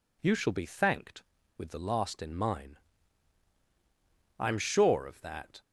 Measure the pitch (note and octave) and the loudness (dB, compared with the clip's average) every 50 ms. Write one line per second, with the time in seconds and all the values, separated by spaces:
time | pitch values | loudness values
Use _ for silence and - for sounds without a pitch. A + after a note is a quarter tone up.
0 | _ _ _ _ - E3+ G#3+ - - - F#2 G2 E2+ - - - G3 G3 D#3 - | _ _ _ _ 2 2 2 4 2 0 0 -2 -6 -6 0 2 2 2 2 0
1 | - - _ - _ _ _ _ _ _ _ - F#2+ D#2+ - D#2+ F2 G2 A#2 A2+ | -6 -16 _ -20 _ _ _ _ _ _ _ -12 -12 -10 -8 -8 -4 -2 0 0
2 | G2+ - - - E2 D#2+ E2 F2 G#2 A2+ G2 D#2 C#2+ C2+ C#2+ _ _ _ _ _ | 0 -2 -4 -10 -10 -8 -4 -2 0 0 0 -2 -6 -16 -20 _ _ _ _ _
3 | _ _ _ _ _ _ _ _ _ _ _ _ _ _ _ _ _ _ _ _ | _ _ _ _ _ _ _ _ _ _ _ _ _ _ _ _ _ _ _ _
4 | _ _ _ _ _ _ _ - - A2+ A2+ G#2 - - - G3+ G#3 F3 A2+ C#2+ | _ _ _ _ _ _ _ -4 -2 -2 0 0 -2 0 4 6 6 6 6 2
5 | C2+ C#2 - - - E2 D#2 D#2 - _ - - _ _ | 0 -8 -14 -14 -12 -10 -10 -10 -12 _ -20 -20 _ _